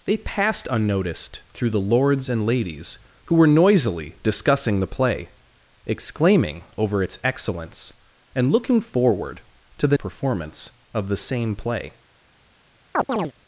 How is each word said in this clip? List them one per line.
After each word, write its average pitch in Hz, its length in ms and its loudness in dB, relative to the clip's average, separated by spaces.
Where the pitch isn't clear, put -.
They 220 120 0
passed - 540 -4
unnoticed 101 720 -2
through 120 160 -2
the 104 100 0
Lords 131 500 2
and 113 160 -2
Ladies 101 540 -4
who 165 100 0
were 160 120 8
noisily 147 760 4
discussing 110 560 2
the 95 80 0
play, 110 420 -2
exclaiming 110 800 0
over 101 260 0
its - 200 -6
excellence, 98 720 -6
and 127 160 2
looking 240 300 2
forward 104 600 -2
to - 80 0
the 139 120 2
performance 101 800 -4
of 101 160 -4
the 98 80 0
same 117 380 -2
play. 101 400 -8